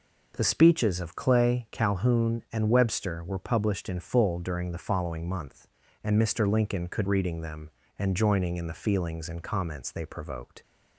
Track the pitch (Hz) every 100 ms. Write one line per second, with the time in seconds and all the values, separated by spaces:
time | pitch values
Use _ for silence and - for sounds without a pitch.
0 | _ _ _ - 113 - 165 165 110 90
1 | 87 - - 123 120 123 117 - 104 92
2 | 120 120 113 117 - 110 107 123 123 -
3 | 92 85 85 95 - 117 107 98 - 90
4 | - 123 101 87 87 87 90 85 - 95
5 | 87 82 85 92 71 - _ _ _ _
6 | 107 104 113 - 101 107 107 92 87 -
7 | 98 98 90 82 80 78 78 _ _ -
8 | 98 92 107 98 90 87 85 80 - 98
9 | 85 82 80 85 - 101 85 73 - -
10 | 80 - 78 64 62 - _ _ _